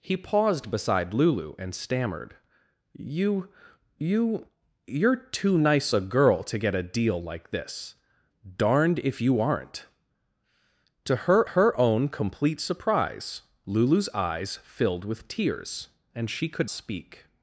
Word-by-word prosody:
He 190 +2 -2
paused 205 -6 +1
beside 95 -4 0
Lulu 130 - +2
and 95 -1 -7
stammered: 125 +6 -4 0.6
"You 190 +6 -2 0.5
you 210 +7 0 0.4
you're 230 - +3
too 205 -8 0
nice 150 -2 +4
a - - +4
girl 120 +9 +4
to 115 - -4
get 105 -2 0
a 90 - -1
deal 105 0 -1
like 85 -1 -11
this. - - -7 0.6
Darned 145 +10 +4
if 135 -3 -3
you 125 -1 +3
aren't." 110 - -2 1.2
To 130 - +2
her 185 - +4
her 200 +6 +4
own 125 +2 +3
complete 145 +7 -2
surprise - - -2 0.2
Lulu's 125 - +3
eyes 95 +4 -3
filled 90 +1 -2
with 110 +2 -7
tears, - - -4 0.3
and 115 -2 -5
she 160 +7 -2
could 155 - -3
speak. - - -9
135 Hz, 130 wpm, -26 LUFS, 105-180 Hz, 1.2 s, nice